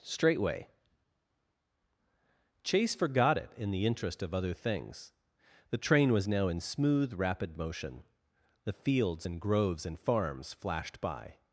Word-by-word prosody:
Straightway 160 +1 +1 2.0
Chase 210 +4 +3
forgot 155 -2 +4
it - - -7
in 105 -4 -5
the 100 +1 -1
interest 115 -3 -1
of 95 - -6
other 95 -1 -1
things. - - -6 0.6
The 120 - -1
train 145 +1 +6
was 105 -3 +3
now 100 -2 +2
in 85 -1 -2
smooth, 140 +4 +1
rapid 90 -2 -2
motion; 80 -6 -7 0.6
the - - -4
fields 110 - 0
and 85 -2 -6
groves 100 -5 +1
and 80 -1 -7
farms 65 -4 -1
flashed - - -6
by. - - -7
100 Hz, 135 wpm, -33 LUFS, 90-130 Hz, 2.0 s, train